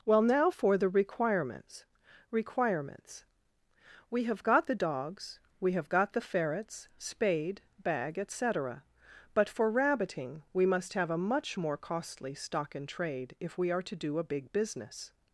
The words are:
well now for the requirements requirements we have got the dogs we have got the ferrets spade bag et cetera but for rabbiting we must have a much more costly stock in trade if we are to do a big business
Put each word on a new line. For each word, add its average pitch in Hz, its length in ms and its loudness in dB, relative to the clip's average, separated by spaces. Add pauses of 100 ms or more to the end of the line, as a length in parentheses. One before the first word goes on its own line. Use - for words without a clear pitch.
well 214 200 6
now 277 260 6
for 202 280 4
the 190 120 2
requirements 196 960 0 (460)
requirements 220 920 -2 (840)
we 240 140 -2
have 220 180 -2
got 262 260 4
the 262 100 0
dogs 160 680 -4 (220)
we 185 120 2
have 175 160 -2
got 190 240 2
the 233 80 0
ferrets 170 680 -4 (100)
spade 180 640 -2 (180)
bag 160 400 -2
et 208 120 -6
cetera 143 520 -2 (500)
but 208 160 4
for 220 220 2
rabbiting 208 720 0 (100)
we 185 140 6
must 185 260 2
have 180 160 0
a 165 80 0
much 220 400 -2
more 151 220 -2
costly 160 580 -8
stock - 400 -6
in 139 120 -8
trade 135 520 -6
if - 180 -8
we 180 140 0
are 180 120 -2
to - 120 -10
do 156 240 -4
a 165 60 -4
big 139 260 -6
business - 600 -6 (220)